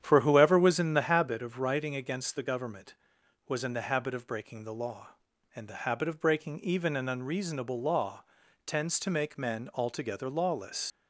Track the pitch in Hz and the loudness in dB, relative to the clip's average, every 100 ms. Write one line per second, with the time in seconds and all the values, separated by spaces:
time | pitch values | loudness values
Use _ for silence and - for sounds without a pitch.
0 | - 147 127 143 151 180 180 175 165 151 | 8 6 8 8 8 8 6 4 2 0
1 | 151 170 143 113 120 117 131 143 151 139 | 2 2 2 -4 -6 -4 -2 -2 -2 -6
2 | 127 127 127 - 135 127 123 101 - - | -6 -6 -6 -6 -4 -4 -6 -10 -18 -20
3 | _ _ _ _ - 127 127 120 101 131 | _ _ _ _ -6 -4 -2 -4 -2 -2
4 | 127 123 - 110 - 113 110 110 120 101 | -2 -6 -6 -8 -8 -12 -10 -6 -6 -8
5 | 95 _ _ _ _ - 104 98 127 120 | -18 _ _ _ _ -16 -14 -6 -4 -2
6 | 156 156 160 156 156 147 185 180 170 143 | -4 0 2 2 -2 -8 -2 0 0 -2
7 | 131 127 127 180 185 143 120 123 135 165 | -2 -4 -4 -4 -4 -6 -4 -4 0 0
8 | 101 - _ _ _ _ - 156 160 - | -2 -8 _ _ _ _ -4 -2 -2 -4
9 | - 160 147 - 127 113 123 - 120 - | -2 0 -2 -2 -4 -4 -6 -4 -2 -2
10 | 117 98 131 147 180 139 98 - - _ | -6 -4 -4 -2 -2 -2 -6 -8 -10 _